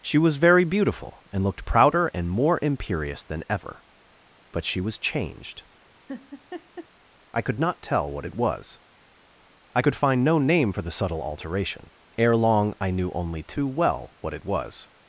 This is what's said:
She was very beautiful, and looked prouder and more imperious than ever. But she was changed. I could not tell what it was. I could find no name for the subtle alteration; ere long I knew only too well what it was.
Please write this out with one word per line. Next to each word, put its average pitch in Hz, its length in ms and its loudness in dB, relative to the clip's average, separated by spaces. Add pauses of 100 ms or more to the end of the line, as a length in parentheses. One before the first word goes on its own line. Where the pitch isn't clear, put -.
She - 140 0
was 156 200 4
very 175 280 6
beautiful, 165 640 -2
and 95 120 0
looked 98 220 -2
prouder 147 480 4
and 85 160 -2
more 135 320 2
imperious 80 640 -2
than 78 260 -8
ever. - 340 -6 (680)
But 85 140 -4
she - 160 -2
was 107 160 -4
changed. - 680 -6 (1700)
I 113 120 -4
could 127 180 -4
not 170 220 -2
tell 80 280 -2
what 71 160 -8
it 92 100 -8
was. 73 440 -4 (960)
I 123 60 4
could 139 160 2
find 131 280 2
no 156 140 4
name 139 360 2
for 98 100 -4
the 85 100 -4
subtle 85 300 -2
alteration; 80 680 -6 (280)
ere 117 180 4
long 110 460 4
I 95 100 0
knew 90 200 0
only 82 300 -4
too 139 260 -4
well 131 520 -2
what 80 140 -4
it 73 100 -10
was. 78 460 -4 (200)